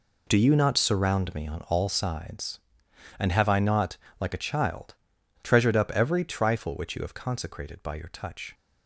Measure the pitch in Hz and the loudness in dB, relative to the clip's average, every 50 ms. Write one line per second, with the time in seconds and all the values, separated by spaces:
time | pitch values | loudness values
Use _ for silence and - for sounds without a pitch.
0 | _ _ _ _ _ _ - 101 110 135 151 147 143 139 135 - - - 107 95 | _ _ _ _ _ _ 4 6 6 6 6 6 4 4 2 2 0 2 2 2
1 | 98 95 98 95 92 87 82 78 76 78 78 82 - - 87 87 98 95 - - | 2 2 2 2 0 -2 -4 -6 -6 -6 -8 -8 -4 0 0 0 0 0 -2 -2
2 | - 90 80 76 - - - - - - - - _ _ _ _ _ _ _ - | -4 -4 -4 -6 -8 -10 -12 -12 -12 -12 -12 -14 _ _ _ _ _ _ _ -20
3 | - - - - 104 95 87 110 104 104 101 98 101 104 107 107 98 - - _ | -20 -20 -6 -2 -2 2 2 2 4 4 4 4 4 2 2 2 0 -2 -6 _
4 | _ - _ _ 98 90 - - - - - 151 139 87 - - - - - _ | _ -20 _ _ -6 -6 -4 -6 -6 -4 -2 -2 -2 -2 -4 -8 -14 -18 -20 _
5 | _ _ _ _ _ _ _ _ - - 123 117 113 120 107 110 104 - - 101 | _ _ _ _ _ _ _ _ 0 4 4 6 6 4 2 2 0 2 0 0
6 | 117 139 175 180 170 - - - 113 110 117 110 - - 71 - - - - - | 0 2 0 -2 -2 -4 -2 0 2 2 2 0 -4 -8 -6 -6 -8 -8 -6 -8
7 | - - - - - 123 127 - - - - - 73 - 80 - _ - 76 78 | -8 -8 -10 -10 -6 -6 -6 -6 -8 -10 -10 -12 -12 -12 -12 -10 _ -8 -8 -8
8 | 80 82 - - - 87 - - - - - _ _ _ _ _ _ | -10 -12 -12 -10 -10 -10 -10 -12 -14 -14 -16 _ _ _ _ _ _